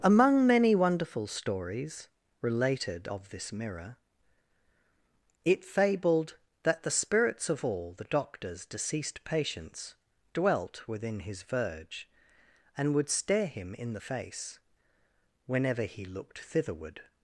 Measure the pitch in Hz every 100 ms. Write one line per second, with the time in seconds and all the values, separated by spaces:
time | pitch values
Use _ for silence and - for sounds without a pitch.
0 | 190 208 269 277 254 240 233 202 180 175
1 | 165 - 104 - - 95 87 110 151 -
2 | - _ _ _ 120 117 131 135 - 87
3 | - 101 98 101 - 101 113 85 92 123
4 | _ _ _ _ _ _ _ _ _ _
5 | _ _ _ _ 165 185 - - 202 190
6 | 175 160 156 - _ _ 160 160 160 -
7 | - 214 233 - - 147 135 95 85 90
8 | 101 151 - - 95 87 - 107 - 156
9 | 143 - - 160 143 - 80 - - -
10 | _ _ _ - 196 131 90 - - 110
11 | 113 107 90 95 - 127 107 80 80 -
12 | - _ _ _ _ _ _ - 143 147
13 | 143 - - 208 190 117 90 104 120 104
14 | - 131 95 - - - _ _ _ _
15 | _ _ _ _ - 127 131 120 104 -
16 | 92 95 - - - 160 151 80 78 -
17 | - _